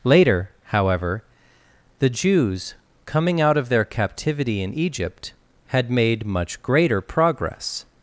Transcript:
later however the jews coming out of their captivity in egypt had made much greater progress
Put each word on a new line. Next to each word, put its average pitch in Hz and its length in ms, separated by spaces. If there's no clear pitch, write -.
later 123 460
however 95 600
the 135 100
jews 123 640
coming 170 340
out 151 160
of 131 140
their 113 160
captivity 117 760
in 92 100
egypt 135 600
had 123 240
made 113 340
much 92 380
greater 131 380
progress - 840